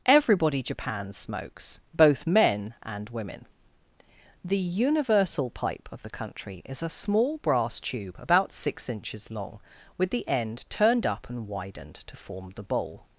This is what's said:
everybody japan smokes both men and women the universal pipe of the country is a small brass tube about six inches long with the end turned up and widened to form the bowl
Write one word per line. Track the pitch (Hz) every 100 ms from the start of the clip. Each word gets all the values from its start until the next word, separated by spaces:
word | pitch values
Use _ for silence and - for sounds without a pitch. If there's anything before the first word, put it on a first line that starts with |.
everybody | - 294 - 190 156 139
japan | 131 131 - 107 101
smokes | - - 104 - - - - _
both | 165 156 139
men | - 202 165 104 104 -
and | 110 104 107
women | 117 104 - - _ _ _ _ _ - - - _
the | 175 196
universal | 180 180 262 311 262 208 190 - 127
pipe | - 101 - -
of | -
the | 107
country | - 110 - - 92
is | - 131
a | 165
small | - - 208 254 311
brass | - 127 117 -
tube | - 117 98 -
about | - 180 -
six | - 151 - -
inches | 110 - 110 -
long | 110 98 110 - - - -
with | 185
the | 247 -
end | 131 220 - -
turned | - 214 240 123
up | 101 -
and | 123 104
widened | 98 95 - 76 78 -
to | -
form | - 95 92 92
the |
bowl | 101 123 85 87 -